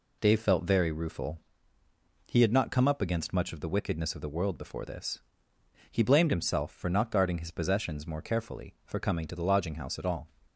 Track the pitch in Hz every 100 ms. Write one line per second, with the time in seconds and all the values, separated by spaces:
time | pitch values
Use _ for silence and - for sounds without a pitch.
0 | _ _ 104 107 - 87 87 95 85 78
1 | 82 - 65 82 _ _ _ _ _ _
2 | _ _ _ 120 113 127 - - 131 143
3 | 87 87 - 92 87 80 80 98 - 82
4 | 80 78 73 76 98 87 - 58 - -
5 | - - _ _ _ _ _ _ - -
6 | 110 143 170 90 - 78 73 - 90 92
7 | 110 101 92 87 82 - 82 98 - 76
8 | 80 78 - 113 - 55 - _ _ -
9 | - 85 78 80 87 98 85 78 67 -
10 | 92 82 - _ _